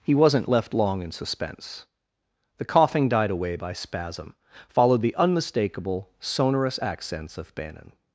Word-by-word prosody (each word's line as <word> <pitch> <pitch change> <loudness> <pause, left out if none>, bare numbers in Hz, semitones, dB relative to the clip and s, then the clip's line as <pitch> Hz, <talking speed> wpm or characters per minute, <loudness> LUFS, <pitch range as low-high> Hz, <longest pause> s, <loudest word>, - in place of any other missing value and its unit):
He 145 - +3
wasn't 145 -3 +5
left 120 -3 +1
long 100 -4 0
in 85 -2 -9
suspense. - - -8 0.7
The - - -6
coughing 155 -4 +4
died 110 -4 +2
away 90 -1 -3
by 90 +1 -8
spasm; 85 -3 -9 0.3
followed 125 -1 +4
the 115 0 0
unmistakable, 100 - -1
sonorous 135 -1 0
accents 80 0 -7
of - - -13
Bannon. - - -12
115 Hz, 140 wpm, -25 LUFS, 90-135 Hz, 0.7 s, wasn't